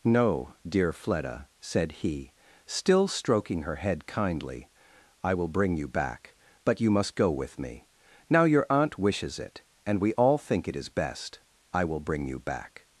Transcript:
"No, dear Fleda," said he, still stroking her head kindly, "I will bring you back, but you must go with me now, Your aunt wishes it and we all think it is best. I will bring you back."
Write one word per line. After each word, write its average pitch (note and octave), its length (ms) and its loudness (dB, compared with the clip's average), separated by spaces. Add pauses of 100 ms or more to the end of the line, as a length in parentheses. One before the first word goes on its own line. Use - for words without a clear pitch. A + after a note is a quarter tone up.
"No, A#2 520 2 (120)
dear F2 240 2
Fleda," C#2 560 -6 (120)
said E2 320 -2
he, D2 420 -6 (320)
still F#3+ 420 2
stroking G#2 560 -2
her D#2 120 -4
head E2 320 -4
kindly, C#2+ 600 -4 (560)
"I F#2 120 2
will F2 120 -2
bring F2 300 0
you D2 100 -4
back, C2 480 -6 (300)
but A#2+ 160 2
you A2+ 80 4
must G2+ 240 2
go G2+ 160 2
with C2+ 300 -4
me B1 280 -10 (400)
now, E3 180 6
Your D3 220 4
aunt C#3+ 300 2
wishes G2 400 -2
it - 240 -12 (240)
and G#2 160 0
we G#2+ 140 2
all C3+ 240 4
think - 280 -2
it C#2 80 -6
is C#2 140 -8
best. - 500 -6 (320)
I F2+ 140 0
will D#2 140 -4
bring D2+ 280 -4
you C2 120 -8
back." - 480 -10 (140)